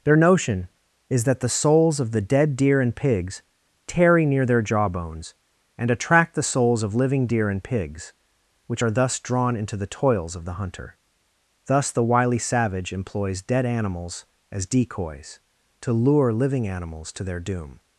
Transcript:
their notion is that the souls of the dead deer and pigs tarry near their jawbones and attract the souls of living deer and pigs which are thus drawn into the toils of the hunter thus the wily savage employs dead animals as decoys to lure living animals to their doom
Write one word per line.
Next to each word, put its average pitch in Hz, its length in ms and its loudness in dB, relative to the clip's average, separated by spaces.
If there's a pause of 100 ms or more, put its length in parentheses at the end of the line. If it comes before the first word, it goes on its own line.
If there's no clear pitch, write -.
their 147 120 6
notion 156 520 4 (420)
is 120 160 0
that 127 160 2
the 123 80 -2
souls 156 500 4
of 113 120 -2
the 113 100 0
dead 139 340 2
deer 139 260 2
and 120 140 0
pigs 98 480 -2 (420)
tarry 170 400 4
near 135 200 2
their 120 160 4
jawbones 90 720 -4 (420)
and 120 140 -2
attract 165 420 2
the 147 100 -2
souls 120 380 0
of 107 140 -4
living 127 320 0
deer 110 220 0
and 98 140 -4
pigs 80 500 -6 (540)
which 120 160 -4
are 117 100 2
thus 127 280 0
drawn 123 360 0
into 107 200 -6
the 98 120 -6
toils 92 480 0
of 82 100 -10
the 90 80 -8
hunter 87 420 -10 (680)
thus 135 260 0
the 120 120 0
wily 120 340 2
savage 101 540 -2
employs 95 500 -6
dead 127 240 -2
animals 95 600 -6 (240)
as 95 160 -6
decoys 85 760 -4 (420)
to 127 100 -4
lure 127 400 2
living 127 340 0
animals 85 480 -8
to 104 100 -8
their 90 160 -6
doom 85 400 -8 (180)